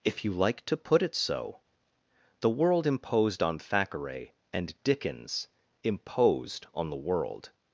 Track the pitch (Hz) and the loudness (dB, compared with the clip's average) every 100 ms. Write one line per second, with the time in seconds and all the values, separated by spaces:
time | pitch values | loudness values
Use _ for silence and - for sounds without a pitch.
0 | 110 - 107 90 98 123 - 156 - 160 | -2 -2 -4 2 0 0 -4 -6 2 2
1 | 175 - - 65 - - _ _ _ _ | 2 -4 -4 -4 -6 -12 _ _ _ _
2 | _ _ _ _ 113 117 175 175 151 135 | _ _ _ _ 0 2 4 4 2 -2
3 | - 117 110 101 82 80 - 101 98 76 | 0 2 2 2 0 -2 0 0 0 -4
4 | 69 65 62 _ _ 92 87 - 131 139 | -8 -8 -12 _ _ -6 -6 -2 0 0
5 | 87 62 58 - - _ _ _ 117 101 | -2 -8 -10 -10 -10 _ _ _ -4 -4
6 | - - 120 69 - - - - 80 71 | -6 4 4 4 -4 -14 -10 -6 -4 -4
7 | 76 90 62 52 - _ _ | -2 -2 -2 -8 -14 _ _